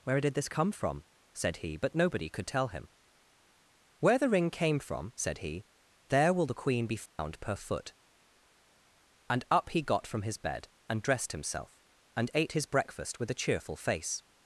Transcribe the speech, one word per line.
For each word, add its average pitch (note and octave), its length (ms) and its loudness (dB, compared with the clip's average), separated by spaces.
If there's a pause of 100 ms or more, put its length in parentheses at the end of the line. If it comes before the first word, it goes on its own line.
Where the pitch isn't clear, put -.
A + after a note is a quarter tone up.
Where C3+ 160 2
did C#3+ 140 2
this C#3 160 -2
come F3 220 2
from?" C#2+ 320 -4 (320)
said E2+ 220 -2
he; D#2 200 -6
but C3 160 0
nobody E3 340 2
could - 200 -6
tell C3 220 0
him." D#2+ 200 -10 (1080)
Where G#3+ 180 6
the C4+ 120 4
ring F3 200 4
came D#3 300 2
from," - 340 -6
said - 260 -4
he," D#2+ 260 -6 (420)
there D3+ 240 4
will F3+ 140 4
the A#2+ 100 0
queen A#2+ 320 2
be A2 100 -2
found - 440 -8
per - 160 -2
foot - 380 -6 (1300)
And B2 220 0
up E3 200 4
he E3 120 0
got A#2+ 240 0
from A2 160 -2
his A2 160 -4
bed - 300 -6 (200)
and A2 140 0
dressed - 300 0
himself, - 480 -8 (340)
and A#2 180 0
ate D3+ 200 0
his D3+ 160 -2
breakfast - 520 -2
with A#2+ 120 -4
a C3 100 -4
cheerful F#2 360 -2
face. - 460 -4 (220)